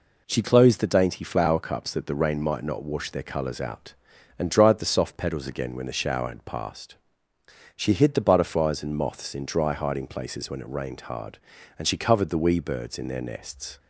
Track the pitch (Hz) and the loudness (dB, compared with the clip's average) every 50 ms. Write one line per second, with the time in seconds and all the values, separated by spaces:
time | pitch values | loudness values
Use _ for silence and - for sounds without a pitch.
0 | _ _ _ _ _ - - 113 101 - 127 120 127 127 113 - - 85 - 95 | _ _ _ _ _ -4 -2 -2 0 6 8 8 8 8 6 4 -2 2 4 4
1 | 92 90 - - 107 - - 92 85 80 80 80 - - 71 58 - - - 76 | 4 4 0 -4 -12 -2 0 2 4 4 2 0 0 -4 -8 -6 -6 -6 -6 -6
2 | 71 - 71 71 78 78 76 73 76 78 73 60 65 76 - 55 69 76 73 73 | -4 -4 -2 0 0 0 0 0 -2 -2 -2 -2 -4 -6 -6 -6 -6 -6 -6 -6
3 | - - - 67 65 - - 73 65 64 60 - 65 60 53 - _ - - _ | -6 -6 -8 -8 -8 -6 -6 -4 -4 -4 -6 -6 -8 -8 -8 -12 _ -20 -20 _
4 | _ _ - - - _ _ - 87 85 - 107 107 110 107 - - - - - | _ _ -20 -20 -20 _ _ -6 -4 2 6 8 8 8 8 4 0 0 2 2
5 | 82 - - - - 85 80 73 67 65 - - 64 62 62 64 64 64 64 - | 0 0 -4 -4 -4 -2 -2 -4 -6 -8 -6 -6 -6 -6 -6 -6 -8 -6 -6 -4
6 | - 73 65 64 62 60 60 52 _ - - 60 55 53 - - - - - _ | -4 -2 -2 -2 -4 -6 -8 -12 _ -10 -8 -8 -8 -8 -12 -14 -20 -20 -20 _
7 | _ _ _ _ _ _ _ _ _ - - - - - _ - - 104 104 87 | _ _ _ _ _ _ _ _ _ -20 -20 -20 -20 -20 _ -4 0 0 4 4
8 | 139 147 131 120 104 104 92 87 82 - - 82 78 78 78 - - 73 76 73 | 4 4 4 2 4 6 4 4 4 0 0 0 0 0 -2 -4 -4 -4 -2 -2
9 | 73 64 - - - - - 71 69 - - 85 78 76 73 71 76 71 69 69 | -2 -4 -4 -8 -12 -10 -8 -8 -8 -4 -2 0 0 0 -2 -2 -4 -4 -4 -4
10 | 67 - - - 65 65 - - - - 69 65 58 62 67 71 69 65 62 - | -6 -8 -10 -10 -10 -8 -10 -10 -8 -8 -10 -10 -10 -8 -8 -6 -6 -8 -10 -14
11 | - - 62 57 53 53 - _ _ _ - - - - _ - 85 - - 82 | -12 -10 -10 -10 -10 -12 -16 _ _ _ -20 -20 -20 -20 _ -6 -4 -4 -4 -2
12 | - - 117 104 98 78 87 80 80 87 87 85 71 - 69 62 60 60 - - | 4 4 4 4 4 0 0 2 4 4 2 2 0 -4 -6 -6 -6 -8 -8 -8
13 | 64 64 65 64 62 60 55 - - - - - - - - _ _ | -6 -6 -6 -6 -6 -8 -10 -12 -14 -14 -14 -12 -14 -14 -14 _ _